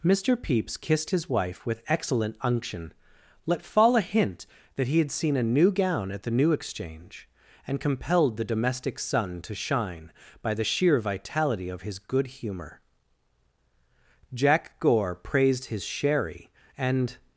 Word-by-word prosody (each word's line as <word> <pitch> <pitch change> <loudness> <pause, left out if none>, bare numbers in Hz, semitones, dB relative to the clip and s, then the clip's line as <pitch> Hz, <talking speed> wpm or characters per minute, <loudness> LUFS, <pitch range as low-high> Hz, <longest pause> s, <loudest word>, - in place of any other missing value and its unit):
Mister 195 +7 +4
Pepys 130 - -1
kissed 155 +1 0
his 180 -3 0
wife 95 -8 -2
with 115 -1 -4
excellent 125 -9 0
unction, 115 -10 -3 0.5
let 175 +1 0
fall 225 +3 +5
a 235 - +6
hint 175 - -1 0.3
that 135 -2 -1
he 155 +4 +2
had 150 -4 +2
seen 145 0 +1
a 125 - +1
new 145 - +5
gown 180 - 0
at 100 0 -7
the 115 - -5
New 135 +8 +4
Exchange, 85 - -6 0.4
and 140 +1 -3
compelled 145 -2 +1
the 115 - -1
domestic 125 +3 -2
sun 90 -5 -1
to 105 - -9
shine 95 - -3 0.3
by 110 - -1
the 110 +1 -2
sheer 155 +4 +3
vitality 105 +1 -2
of 90 0 -8
his 100 -1 -7
good 130 +7 -1
humor. 105 - -9 1.5
Jack 145 +6 +2
Gore 105 - +3
praised 130 +6 +2
his 105 -4 -5
sherry, 145 0 -1 0.3
and 130 -1 -1
125 Hz, 150 wpm, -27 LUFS, 105-155 Hz, 1.5 s, a